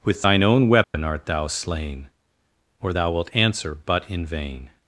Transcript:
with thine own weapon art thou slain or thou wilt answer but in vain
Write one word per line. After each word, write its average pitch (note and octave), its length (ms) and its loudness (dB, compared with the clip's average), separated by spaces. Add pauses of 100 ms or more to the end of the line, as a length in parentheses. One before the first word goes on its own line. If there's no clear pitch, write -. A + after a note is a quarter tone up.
with G2+ 200 -2
thine G2 240 4
own A#2+ 240 4
weapon A2 340 4
art D#2 240 -4
thou D2+ 220 -2
slain D2+ 600 -8 (720)
or F#2 120 -4
thou E2+ 220 0
wilt E2+ 200 -2
answer G#2+ 440 0
but F2 340 -4
in F2 160 -6
vain C#2+ 460 -8 (160)